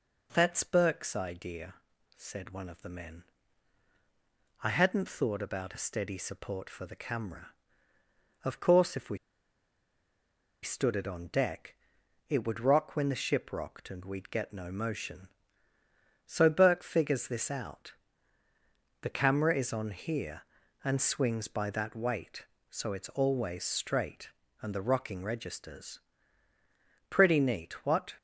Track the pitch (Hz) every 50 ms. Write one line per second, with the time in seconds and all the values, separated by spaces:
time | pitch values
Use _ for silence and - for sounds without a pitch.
0 | _ _ _ _ _ _ - - 170 175 - - - _ - 175 175 165 - -
1 | - - - 104 92 90 90 87 - 92 85 82 82 92 - - _ _ _ _
2 | _ _ _ - - - - 101 90 95 95 95 95 87 85 - - 92 90 87
3 | 85 82 80 82 - _ _ _ _ _ _ _ _ _ _ _ _ _ _ _
4 | _ _ _ _ _ _ _ _ _ _ _ _ - 110 107 135 180 190 - 202
5 | 185 - - - 143 113 104 98 101 95 98 95 92 95 - - - - - 113
6 | 101 98 98 92 - - 92 - - - 98 95 - - - - 92 90 104 _
7 | - - 120 117 110 95 80 76 76 - _ _ _ _ _ _ _ _ _ _
8 | _ _ _ _ _ _ _ _ - 127 - - - - 175 180 175 - - 127
9 | - - 131 - _ _ _ _ _ _ _ _ _ _ _ _ _ _ _ _
10 | _ _ _ _ _ _ _ _ _ _ _ _ - - - - 139 123 104 101
11 | 92 95 92 87 87 85 - 135 131 95 82 - _ - _ _ _ _ _ _
12 | _ _ _ _ _ _ 156 123 110 113 107 110 113 131 139 156 - - - 151
13 | 143 143 131 - - - 151 131 - - - 87 76 76 _ - _ - 98 90
14 | 92 95 98 95 92 - - 113 104 - - 95 90 90 92 101 113 113 107 -
15 | - - 87 85 92 - _ _ _ _ _ _ _ _ _ _ _ _ _ _
16 | _ _ _ _ _ - - - 165 160 156 185 185 180 175 - - - - 170
17 | 151 - 139 123 - - 120 113 - - 143 135 107 78 71 _ _ - - _
18 | _ _ _ _ _ _ _ _ _ _ _ _ _ _ _ _ _ _ _ _
19 | - 123 - - 139 135 139 147 151 160 160 143 123 - - 110 110 107 95 -
20 | - - 160 139 95 76 78 - - _ _ _ _ _ _ _ - 139 135 135
21 | - - - - 139 120 113 113 107 - _ 110 104 104 101 110 107 110 - 113
22 | 113 123 120 92 - - - - - _ _ _ _ _ - - - 113 98 95
23 | - - - - 135 135 135 127 110 90 - - - - - - - - 143 131
24 | 101 78 - _ - - _ _ _ _ _ _ - 104 98 101 98 117 131 127
25 | - - 101 90 92 104 120 113 - 90 - - - 78 73 - - - - -
26 | _ _ _ _ _ _ _ _ _ _ _ _ _ _ _ _ _ _ _ _
27 | _ _ - - 196 175 165 147 139 131 113 87 80 - - - - 143 156 190
28 | - - - -